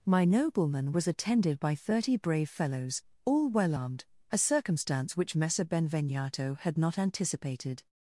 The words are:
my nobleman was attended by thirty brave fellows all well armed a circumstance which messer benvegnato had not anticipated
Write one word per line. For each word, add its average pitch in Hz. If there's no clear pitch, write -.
my 185
nobleman 170
was 170
attended 180
by 151
thirty 226
brave 156
fellows 131
all 294
well 196
armed 127
a 214
circumstance 156
which 180
messer 160
benvegnato 143
had 160
not 165
anticipated 143